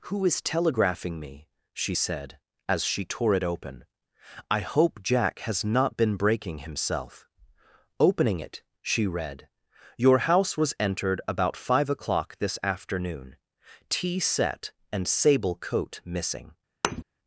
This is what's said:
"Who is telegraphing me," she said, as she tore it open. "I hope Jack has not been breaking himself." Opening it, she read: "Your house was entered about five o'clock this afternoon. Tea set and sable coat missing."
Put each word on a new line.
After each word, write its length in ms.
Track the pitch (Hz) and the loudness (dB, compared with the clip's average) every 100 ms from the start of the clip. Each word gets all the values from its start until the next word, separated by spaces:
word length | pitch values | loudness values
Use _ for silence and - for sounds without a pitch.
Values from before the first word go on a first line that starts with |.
"Who 200 | - 202 | -6 0
is 160 | 190 - | 0 0
telegraphing 760 | - 165 175 123 95 87 90 82 | -2 2 2 4 2 2 -6 -6
me," 280 | 73 71 - _ _ | -8 -12 -20 _ _
she 220 | - - | -8 -4
said, 440 | 90 - 78 69 - _ _ - | -2 -2 -4 -8 -16 _ _ -2
as 160 | 90 | -2
she 200 | - - | -2 -4
tore 300 | 95 - 117 | -6 0 2
it 100 | 95 | 2
open. 400 | 87 87 69 64 - _ _ _ - - - | 0 -4 -8 -14 -20 _ _ _ -20 -20 -4
"I 100 | 107 | -4
hope 420 | 95 147 170 - | 0 2 2 0
Jack 380 | - 123 101 - | 0 2 2 -2
has 240 | - 104 | -6 -4
not 340 | 107 120 135 - | 0 2 0 2
been 200 | 110 98 | 0 2
breaking 420 | 104 113 95 78 | 2 0 -4 -8
himself." 680 | 73 73 - 82 64 - _ _ - _ _ _ _ _ | -8 -6 -4 -4 -6 -16 _ _ -20 _ _ _ _ _
Opening 420 | 165 196 131 87 | 4 6 2 0
it, 240 | - - _ _ | -6 -14 _ _
she 240 | - - 101 | -4 0 0
read: 420 | 85 78 71 - _ _ _ - - | -2 -6 -10 -18 _ _ _ -20 4
"Your 220 | 127 131 | 6 6
house 380 | 120 180 190 - | 6 4 4 0
was 180 | 151 - | -2 0
entered 420 | 104 95 98 95 - | -2 0 0 -2 -2
about 280 | 95 90 - | 0 0 -2
five 320 | - 131 143 | 0 2 2
o'clock 480 | 143 - 90 78 - | -4 0 0 -2 -4
this 200 | 98 - | -4 -2
afternoon. 760 | 98 92 - 95 90 76 65 65 _ _ - - _ | -4 -4 -4 -4 -2 -6 -12 -20 _ _ -20 -20 _
Tea 300 | - 175 180 | -4 -2 -2
set 540 | - - 92 - - _ _ | -2 0 0 -2 -12 _ _
and 140 | 101 90 | -4 -2
sable 480 | - 151 139 98 | 4 4 4 2
coat 460 | 85 - 117 80 - | -4 -4 -4 -4 -10
missing." 520 | 87 87 - 62 62 - _ _ - - - _ | -6 -6 -4 -8 -12 -20 _ _ -6 -6 -14 _